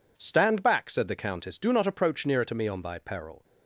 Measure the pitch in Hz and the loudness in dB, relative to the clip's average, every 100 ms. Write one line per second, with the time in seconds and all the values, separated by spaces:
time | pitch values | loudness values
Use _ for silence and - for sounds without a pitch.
0 | _ _ - 160 208 214 233 151 - - | _ _ 2 4 4 4 2 2 0 -2
1 | 113 101 107 90 90 - 214 247 190 190 | -2 -2 -4 -4 -6 -2 0 2 0 0
2 | 175 147 143 131 113 113 107 95 87 87 | 0 0 0 0 0 -2 -2 -2 -6 -10
3 | - 98 78 71 _ _ | -8 -10 -10 -16 _ _